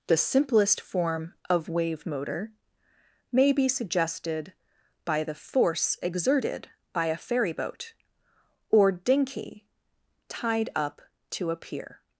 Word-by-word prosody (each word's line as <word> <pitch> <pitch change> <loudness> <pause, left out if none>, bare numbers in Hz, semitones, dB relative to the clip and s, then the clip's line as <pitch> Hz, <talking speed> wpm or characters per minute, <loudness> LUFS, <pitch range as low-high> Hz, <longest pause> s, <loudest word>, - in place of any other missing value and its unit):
The 165 - +5
simplest 225 - +4
form 165 -2 -2 0.2
of 170 -2 +1
wave 165 -2 -2
motor 165 +8 -4 0.8
may 265 +3 +6
be 270 -1 +3
suggested 170 - -1 0.5
by 155 -2 +1
the 155 -1 -6
force 170 -3 +1
exerted 185 - 0 0.2
by 165 -2 0
a 160 0 0
ferry 240 -1 0
boat 460 - -7 0.8
or 200 -3 +7
dinghy 250 +1 -1 0.6
tied 225 -2 -1
up 150 -1 -2 0.3
to 175 -3 -2
a 165 - -1
pier. - - -10
180 Hz, 120 wpm, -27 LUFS, 165-245 Hz, 0.8 s, or